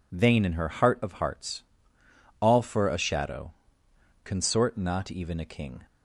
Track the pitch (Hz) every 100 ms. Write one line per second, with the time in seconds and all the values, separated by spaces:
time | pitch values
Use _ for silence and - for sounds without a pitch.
0 | _ 90 120 117 95 82 82 - 123 -
1 | 101 - 73 - - - _ _ _ _
2 | _ _ _ _ 110 120 117 113 101 85
3 | - 76 71 64 - _ _ _ _ _
4 | _ _ - 95 - 110 120 - 90 90
5 | 92 92 85 82 80 - 71 60 - _